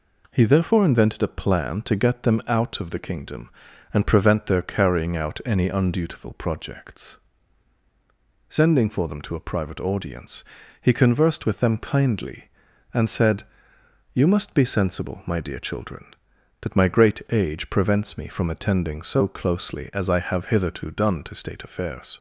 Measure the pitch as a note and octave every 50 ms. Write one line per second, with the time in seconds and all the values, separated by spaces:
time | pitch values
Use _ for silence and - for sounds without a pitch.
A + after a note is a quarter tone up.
0 | _ _ _ _ _ _ _ - A#2 G#2+ C3+ E3 E3 - A3+ A3 G3+ E3 B2 A#2
1 | G#2+ A2 - - A2 - _ - - G2+ F#2+ F2 C#2+ A#1+ D#2 G2+ - - A#2 G2+
2 | - A#2+ B2 - - B2+ A2 A2+ - - A#2+ A2+ A#2 - - - F#2+ E2 F2+ F2
3 | - - F2+ D2+ C#2 - D2 A#1 A#1+ - _ _ - - - - - _ - G#2
4 | G2+ - - G2+ F#2+ G#2+ G#2+ G#2+ - - G2 F2+ F2 - - - G2 F#2 F2+ E2+
5 | D#2+ E2+ E2+ E2 D#2 D2+ - - - B2 G#2+ F#2 F2+ F#2 - G2 F#2+ F2+ F2 F#2+
6 | E2+ D#2+ - - - B1 - _ - F2+ D#2+ D2+ - - B1 - - - - -
7 | - - - _ _ _ _ _ _ _ _ _ _ _ _ _ _ _ _ _
8 | _ _ _ _ _ _ _ _ _ _ - - D#3 E3+ D#3+ C#3 A2+ G#2 - -
9 | F2 D2+ D#2 D2 - - E2+ D#2+ _ - - F2 D#2 D2 D#2 - - F#2 G2 G2
10 | E2+ D2 A1+ A#1+ - - - - - - - - - - _ _ _ B2+ A#2+ -
11 | C3 A#2+ A#2+ C3 D#3 E3 D3+ - - A2+ G2+ - - A#2 A2+ G#2+ - - - C#3
12 | C#3 C3 A2 E2+ - C2 - - - _ _ _ _ _ _ _ _ _ - B2
13 | A2+ A2+ - - A#2 A2 G#2 G2+ - _ _ _ _ _ _ _ _ _ _ _
14 | _ _ _ B2+ C3+ F3 G3+ G#3 - - _ C#3+ C3 B2 - G#2+ G2 F2+ - -
15 | F#2 D2 - G2 - F2+ F2 E2+ D2 C#2+ C2 B1 - - - A#1+ - - - -
16 | - _ - _ _ _ _ _ _ _ _ _ - G#2 - G2 F#2 F2+ - A2+
17 | A2+ G#2+ - - - - B2 A2 F#2+ D#2 D2+ D2+ - _ - G#2 F#2 G#2 G#2 G#2
18 | G#2 - - - - - - - F#2 E2 E2 - - G#2+ G2 F#2 E2+ D#2+ D2+ D2+
19 | - - - C#3 G2+ F#2+ _ - - F#2 F2 F2 - - - D2 C#2 - - G2+
20 | F2+ F#2+ F2+ F2 - - F#2 F2+ E2+ - A#2 G#2 F#2 E2 - - - E2 - -
21 | G#2 G#2+ F#2 D2 - - - - - - F2 - - - - - F2+ E2 C2 B1
22 | - - - -